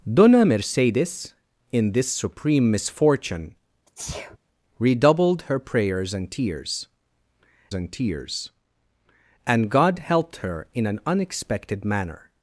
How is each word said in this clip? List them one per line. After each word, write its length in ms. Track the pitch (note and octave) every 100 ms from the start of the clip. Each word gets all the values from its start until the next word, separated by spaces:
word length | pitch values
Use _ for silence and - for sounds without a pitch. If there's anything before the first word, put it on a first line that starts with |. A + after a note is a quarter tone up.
| -
Dona 340 | A#2+ A3+ B3
Mercedes, 880 | G#3+ G#2+ - - B2+ A2 F3 - - _ _ _ _
in 200 | A#2+ G#2+
this 200 | G#2+ C3
supreme 600 | - G#2 - D3 C#3+ A#2
misfortune, 800 | G#2 - - D3+ C#3 - F2 D#2+ - _ _ _ - - - - - _ _ _ _
redoubled 640 | A#2+ B2 D3 D#3+ F3+ F3+
her 160 | - C3+
prayers 540 | - B2 G2+ F#2+ F#2
and 160 | G2 F#2
tears 600 | - A#2 D2+ C2 - - _ _ _ _ _ _ _ _
and 160 | F#2+ F2
tears, 640 | - A#2+ D2+ B1+ - - _ _ _ _ _ _ _ _ _ -
and 240 | A#2 G#2+
God 300 | B2+ F3 F3+
helped 380 | - E3+ D#3+ -
her 280 | F#2 E2 -
in 140 | B2 G#2+
an 100 | G2 -
unexpected 760 | F#3+ F#3 - - G#2 - G2+
manner. 460 | G#2 G#2 F2+ D#2 _ _